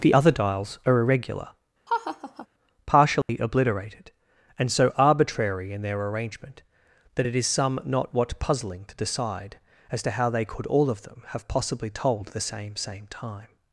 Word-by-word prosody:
The - - +7
other 140 +5 +8
dials 100 -3 -2
are 125 -2 +6
irregular, 125 +1 0 1.3
partially 145 -5 +5
obliterated, 115 -4 -1 0.5
and 125 -1 0
so 130 0 +4
arbitrary 115 -10 +3
in 100 +1 -8
their 100 0 -3
arrangement 110 +4 -8 0.5
that 130 -1 +1
it 120 +1 -3
is 125 -2 +2
some 130 0 +1
not 130 -1 -2
what 120 -1 -1
puzzling 105 - -3
to - - -20
decide 110 -3 -5 0.3
as - - -3
to - - -1
how 120 -1 0
they 115 -1 -1
could - - -10
all 145 -1 +3
of 110 -3 -5
them 120 0 -19
have 110 -2 -9
possibly 120 -4 -3
told 110 -3 -2
the 110 - -8
same 105 -1 -6
same 105 0 -7
time. 110 0 -12
115 Hz, 160 wpm, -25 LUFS, 105-130 Hz, 1.3 s, other